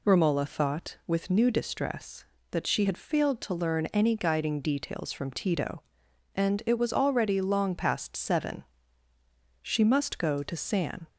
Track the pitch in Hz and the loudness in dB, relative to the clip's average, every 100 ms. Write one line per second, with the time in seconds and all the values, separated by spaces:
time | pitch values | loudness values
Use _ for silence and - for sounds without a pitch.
0 | 208 185 156 143 143 - 143 151 - - | 6 6 6 4 -2 0 -2 -2 -8 -14
1 | - 165 - 185 240 165 - - - - | -2 -2 2 2 4 2 -4 -6 -4 -6
2 | - - - _ _ 170 - - 196 170 | -12 -18 -20 _ _ -4 -2 0 0 -2
3 | - 302 294 240 - 175 165 160 160 208 | -2 2 2 0 -4 -2 0 0 0 2
4 | 220 220 170 156 156 147 151 143 - - | 2 2 0 0 0 -2 -2 -2 -4 -8
5 | - - 135 - 185 170 - - _ _ | -8 -6 -6 -4 -2 -2 -2 -8 _ _
6 | _ _ _ - 196 202 - 233 240 - | _ _ _ -2 0 0 0 0 0 2
7 | 277 254 214 196 190 196 196 180 160 131 | 2 2 0 0 0 0 0 0 -2 -2
8 | - - - 170 - - - _ _ _ | -6 -12 -2 -2 -2 -10 -14 _ _ _
9 | _ _ _ _ _ _ - - 220 269 | _ _ _ _ _ _ -6 2 4 4
10 | - - 160 143 143 165 - 196 160 - | 0 -4 -2 -2 -4 -8 -2 -2 -2 -6
11 | 165 | -12